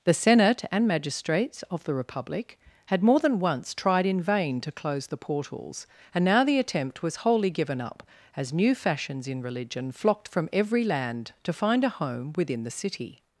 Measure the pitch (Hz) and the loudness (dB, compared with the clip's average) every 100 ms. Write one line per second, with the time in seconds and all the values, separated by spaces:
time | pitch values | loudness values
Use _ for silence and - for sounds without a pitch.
0 | - 160 220 233 202 247 - 202 226 160 | 4 4 6 8 6 2 -2 0 2 0
1 | 147 - - 160 - - - 170 - 135 | -2 -6 -2 0 0 -8 -8 -6 -4 -4
2 | 123 135 127 160 - - - _ - 190 | -4 -8 -6 -8 -8 -18 -20 _ -2 4
3 | 214 285 302 220 180 131 - - 190 185 | 6 6 4 2 2 0 -4 -2 2 4
4 | 190 185 175 208 156 127 151 - 156 143 | 2 0 2 0 0 -2 -6 -6 -4 -4
5 | - 139 - 147 139 127 - - - - | -6 -10 -4 -4 -4 -10 -10 -14 -16 -20
6 | - 175 180 220 269 277 247 160 135 - | -6 0 4 4 4 2 0 -2 -4 -4
7 | 165 - 233 226 196 165 151 131 120 - | -6 -2 2 2 2 -2 -2 -2 -6 -10
8 | - - _ - 131 160 220 262 196 147 | -20 -20 _ -8 -4 2 2 2 0 -2
9 | - 135 131 131 123 123 123 127 131 - | -4 -8 -8 -8 -6 -8 -6 -6 -8 0
10 | 214 208 - 185 160 185 208 240 226 147 | 0 0 -2 -4 0 0 0 0 0 -2
11 | 123 117 113 _ - 165 208 247 254 - | -2 -6 -10 _ -6 -2 0 2 0 -2
12 | 143 120 135 151 151 120 113 - 196 - | -4 -4 -6 -4 -2 -2 -6 -6 -6 -6
13 | 120 - _ _ | -12 -12 _ _